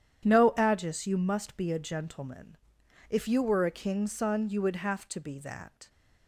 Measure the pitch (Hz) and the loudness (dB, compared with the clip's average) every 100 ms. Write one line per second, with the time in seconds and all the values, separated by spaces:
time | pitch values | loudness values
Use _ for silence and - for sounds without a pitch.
0 | _ _ 208 226 233 233 220 202 175 160 | _ _ 6 8 8 6 2 2 -2 -6
1 | 196 190 180 208 - - 175 160 156 160 | -2 0 0 -2 -4 -6 -4 -4 -4 -8
2 | 160 - 135 - - - _ _ _ - | -8 -10 -12 -12 -18 -20 _ _ _ -20
3 | - 214 220 254 233 196 175 - 196 190 | -4 -2 0 0 2 2 2 -2 -4 -2
4 | 208 - 214 214 220 202 190 180 196 196 | -4 -2 -2 0 -2 0 0 -2 -4 -6
5 | - 180 151 139 139 - 90 _ - _ | -8 -10 -10 -12 -12 -12 -14 _ -20 _
6 | _ _ | _ _